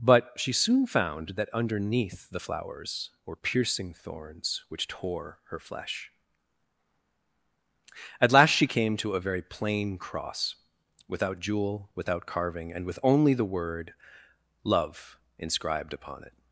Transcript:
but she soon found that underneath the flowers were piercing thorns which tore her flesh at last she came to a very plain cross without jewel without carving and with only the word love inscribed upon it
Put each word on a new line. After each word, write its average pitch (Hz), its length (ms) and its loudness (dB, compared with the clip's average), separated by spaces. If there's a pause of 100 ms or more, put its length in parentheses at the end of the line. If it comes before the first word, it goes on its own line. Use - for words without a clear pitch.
but 120 320 8
she - 160 -4
soon 247 360 2
found 80 480 0
that 104 180 -4
underneath 110 760 -2
the 90 80 -6
flowers - 720 -8 (160)
were 85 100 -10
piercing 101 580 -2
thorns 80 760 -10
which - 180 -6
tore 82 520 -6 (100)
her 82 100 -8
flesh - 520 -10 (2000)
at 123 100 6
last 156 200 10
she - 140 4
came 110 320 0
to 104 160 -2
a 92 60 2
very 92 220 -2
plain 104 560 -2
cross - 580 -8 (540)
without 95 300 -2
jewel 101 560 -2
without 87 300 -2
carving 85 460 -4
and 90 140 -6
with 87 180 -6
only 139 300 6
the 120 100 2
word 85 500 -4 (680)
love 82 560 0 (180)
inscribed 78 560 -4
upon 71 300 -14
it - 120 -20 (180)